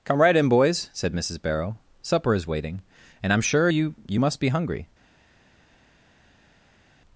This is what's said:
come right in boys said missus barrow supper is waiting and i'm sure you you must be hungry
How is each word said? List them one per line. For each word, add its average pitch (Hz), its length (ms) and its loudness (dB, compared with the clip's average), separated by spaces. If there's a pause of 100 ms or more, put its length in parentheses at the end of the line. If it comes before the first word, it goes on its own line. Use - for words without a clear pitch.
come 143 160 0
right 170 160 6
in 147 140 4
boys 135 440 2
said - 200 -4
missus 85 240 -6
barrow 80 400 -4 (240)
supper 156 320 0
is 90 140 -2
waiting 78 340 -6 (400)
and 98 100 -2
i'm 107 100 2
sure 156 280 2
you 156 300 0 (120)
you 98 120 -2
must 139 240 -2
be 135 80 0
hungry 127 400 -4 (2250)